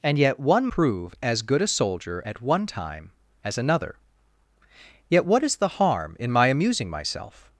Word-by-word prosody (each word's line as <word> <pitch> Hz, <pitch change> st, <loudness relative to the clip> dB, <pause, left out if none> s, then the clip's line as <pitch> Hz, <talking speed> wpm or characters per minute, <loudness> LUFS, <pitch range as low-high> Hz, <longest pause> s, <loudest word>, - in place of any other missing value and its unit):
And 145 Hz, -1 st, +2 dB
yet 135 Hz, -2 st, +3 dB
one 200 Hz, -, +3 dB
prove 95 Hz, -, -1 dB
as 115 Hz, -3 st, 0 dB
good 135 Hz, -, 0 dB
a 205 Hz, -, +1 dB
soldier 90 Hz, -, -2 dB
at 105 Hz, +3 st, -10 dB
one 165 Hz, +10 st, +1 dB
time 80 Hz, -, -10 dB, 0.3 s
as -, -, -4 dB
another. -, -, -1 dB, 1.1 s
Yet 175 Hz, +1 st, +5 dB
what 235 Hz, -, +3 dB
is 290 Hz, -1 st, +1 dB
the 200 Hz, -1 st, -1 dB
harm 80 Hz, -, 0 dB
in 120 Hz, 0 st, -4 dB
my 120 Hz, +1 st, +5 dB
amusing 175 Hz, -, +1 dB
myself? 75 Hz, -2 st, -8 dB
130 Hz, 175 wpm, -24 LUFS, -, 1.1 s, Yet